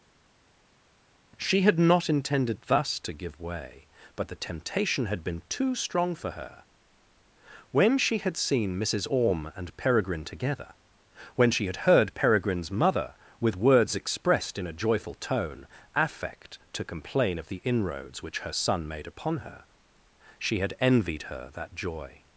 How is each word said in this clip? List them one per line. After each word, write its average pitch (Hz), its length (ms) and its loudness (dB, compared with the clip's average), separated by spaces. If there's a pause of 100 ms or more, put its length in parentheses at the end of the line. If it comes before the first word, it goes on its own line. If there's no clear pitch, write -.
(1400)
She 190 260 2
had 185 160 6
not 170 300 6
intended 139 540 2
thus - 380 2
to - 120 -8
give 80 280 -10
way, 80 480 -8 (280)
but 101 120 -4
the 95 60 -8
temptation 104 720 -4
had 90 180 -4
been 85 240 -4
too 262 260 -2
strong 180 400 -2
for 92 160 -6
her. - 320 -14 (1080)
When 220 280 4
she 226 200 0
had 185 180 -4
seen 101 420 0
Missus 104 280 -2
Orme 95 520 0
and 90 200 -10
Peregrine 95 480 0
together, - 500 -6 (600)
when 120 160 6
she 104 160 0
had - 200 -4
heard 147 280 6
Peregrine's 95 560 2
mother, 104 440 0 (260)
with 113 160 0
words 117 380 4
expressed - 640 -2
in 90 80 -4
a 82 60 -8
joyful 104 420 -2
tone, 80 520 -6 (280)
affect - 640 -4 (140)
to - 120 -6
complain 90 540 -2
of 76 100 -12
the 92 160 -8
inroads 78 580 -4
which - 180 -8
her - 120 -8
son 87 340 -2
made 76 200 -10
upon 156 320 -6
her, 78 260 -14 (720)
she 104 200 -2
had 95 220 0
envied 113 420 2
her 65 320 -10
that 80 200 -10
joy. 80 480 -10 (140)